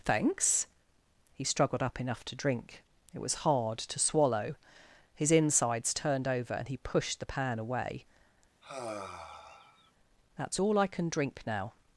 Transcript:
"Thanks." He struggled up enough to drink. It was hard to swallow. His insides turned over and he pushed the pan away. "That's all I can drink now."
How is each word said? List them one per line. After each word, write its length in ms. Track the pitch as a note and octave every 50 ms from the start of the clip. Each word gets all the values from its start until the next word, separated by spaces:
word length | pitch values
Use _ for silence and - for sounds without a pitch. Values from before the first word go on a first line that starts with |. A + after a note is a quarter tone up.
| -
"Thanks." 600 | - A2 G#2+ G3 D4+ G4 - - - - - - - _ _ _ _ _ _ _ _ _ _ _ _ _
He 80 | - C3+
struggled 400 | - - - D3 B2+ - B2 C3+
up 160 | B2 - -
enough 260 | B2 B2+ A#2 - -
to 100 | - -
drink. 480 | B2+ - C#3+ B2 A2+ - - - - _ _ _ _ _ - -
It 80 | C3+
was 240 | G#2 - - - -
hard 340 | D#3+ C#3+ B2+ A2+ A2 A2+ -
to 200 | - - - -
swallow. 560 | - - - D#3 D3 C3 A2+ G#2 G#2 B2+ D#3 - _ - - - - - - - _ _ _
His 160 | - D3+ D3+
insides 640 | D#3+ D#3+ D#3 D3+ D3 - C3+ A#2 A#2 A2+ - - -
turned 320 | - - D3+ C#3 C3+ C3
over 280 | C3+ B2+ B2 B2 -
and 160 | A2 - -
he 100 | - B2+
pushed 420 | - _ - - D#3+ - - - -
the 60 | -
pan 320 | - - C#3+ C3+ C3 A#2
away. 480 | A2+ A2 A2+ B2+ A#2+ - - - - - _ _ _ _ _ _ _ _ _ _ _ _ - C#3 C3 A#2+ A2+ G#2+ G#2 G2 F#2 F#2 F2 D#2+ D#2+ D#2 - - - - - - - _ _ _ _ _ _ _ _ _ _ _ _ _ -
"That's 200 | C#3 - -
all 220 | - F#3 G#3+ G#3 G3+
I 80 | G3
can 220 | F#3+ - - E3+ E3
drink 340 | - D#3+ C#3+ C3 - - -
now." 280 | A#2+ A2 G2+ F#2+ A2+ - _ _ _ _